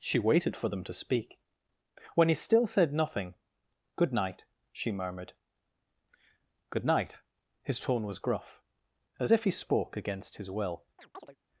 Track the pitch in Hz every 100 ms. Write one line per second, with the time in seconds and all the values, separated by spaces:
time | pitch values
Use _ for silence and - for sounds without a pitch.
0 | - 131 107 156 - - 104 95 90 -
1 | - 123 - - _ _ _ _ _ -
2 | - - 165 160 - 226 240 - 156 147
3 | 156 - 92 - _ _ _ _ _ -
4 | 156 120 95 95 _ _ _ - 117 98
5 | 92 90 92 _ _ _ _ _ _ _
6 | _ _ _ _ _ _ _ 113 120 151
7 | 90 - _ _ _ _ - 123 - 123
8 | 107 95 127 104 - - _ _ _ _
9 | _ _ 127 214 196 - - 120 - -
10 | 101 98 - - 92 101 104 101 _ -
11 | - 415 - 139 _ _